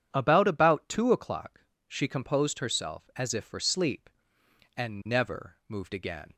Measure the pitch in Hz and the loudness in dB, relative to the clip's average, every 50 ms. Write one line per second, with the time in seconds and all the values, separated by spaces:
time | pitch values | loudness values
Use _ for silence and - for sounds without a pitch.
0 | _ _ - 139 120 - 151 185 202 208 165 - 156 165 160 - _ _ - - | _ _ -4 0 4 6 6 6 6 4 4 6 6 6 6 4 _ _ -2 0
1 | 226 254 202 - - - 98 80 - - _ - _ _ _ _ _ _ - - | 2 2 2 2 0 -8 -8 -8 -8 -14 _ -20 _ _ _ _ _ _ -4 -4
2 | 147 131 - 139 123 - 147 139 147 147 - - 131 113 - - 90 78 80 - | -4 -2 -2 -6 -4 0 0 0 2 0 -2 -6 -4 -4 -4 -4 -4 -6 -10 -12
3 | _ _ _ - 131 117 - 107 - - - 98 - - - 185 180 151 101 - | _ _ _ -6 -4 -2 -2 -4 -6 -6 -10 -4 -2 -2 0 2 0 0 0 -4
4 | _ - _ _ _ _ _ _ _ _ _ _ _ _ _ - 120 113 104 101 | _ -20 _ _ _ _ _ _ _ _ _ _ _ _ _ -8 -8 -6 -8 -10
5 | - 107 120 123 123 - 80 - - 87 _ _ _ _ 110 101 90 - - 95 | -4 0 0 0 2 0 -4 -10 -10 -16 _ _ _ _ -8 -8 -6 -6 -8 -8
6 | 87 92 85 76 - - - | -6 -8 -10 -10 -14 -16 -20